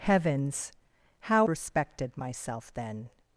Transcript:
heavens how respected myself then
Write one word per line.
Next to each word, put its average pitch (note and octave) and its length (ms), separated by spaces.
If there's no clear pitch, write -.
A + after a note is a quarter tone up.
heavens D3+ 640
how A3 300
respected D3 720
myself B2 560
then A2+ 340